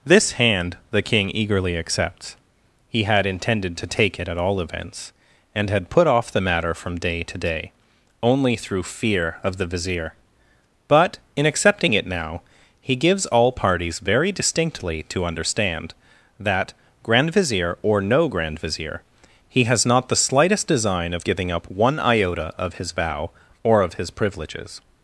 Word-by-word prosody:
This 195 +5 +7
hand 95 -7 +2
the 105 -4 +1
king 105 -4 +2
eagerly 100 -5 -1
accepts,(he 110 +6 -5
had 100 -2 +3
intended 95 -2 -2
to - - -7
take - - +1
it - - -6
at 85 - -6
all 95 +3 -1
events, 85 -3 -9 0.4
and 105 -1 -1
had 100 -4 -2
put 175 0 +5
off 120 -4 +2
the - - 0
matter 85 -2 0
from 85 +1 -9
day 85 0 -3
to 85 - -8
day, 85 -3 -4 0.5
only 125 0 +3
through 100 -4 -5
fear 90 -4 -2
of 95 -1 -3
the 95 -2 -3
vizier), 85 -2 -5 0.7
but, - - +5 0.2
in 145 +2 +1
accepting 200 +4 +4
it - - +3
now, 85 -2 -6 0.4
he 130 - -1
gives 185 +8 +3
all 120 +2 +4
parties 85 -7 -1
very 195 +5 +2
distinctly 150 - -1
to 95 -2 -4
understand, 80 -1 -2 0.5
that, - - -1 0.3
grand 130 +9 +3
vizier 95 - +1
or 105 -1 +2
no 120 +11 +2
grand 80 -6 -4
vizier, 80 -1 -6 0.5
he 130 - +4
has 120 0 +4
not 125 +1 +2
the - - +1
slightest 170 +10 +4
design 95 - 0
of 85 - -8
giving 90 -2 -2
up 85 - -6
one 120 +10 +1
iota 90 -9 +1
of 90 -1 -5
his 90 -3 -7
vow 80 -3 -4 0.3
or - - +5
of - - -1
his - - -7
privileges. - - -6
95 Hz, 165 wpm, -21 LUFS, 85-120 Hz, 0.7 s, This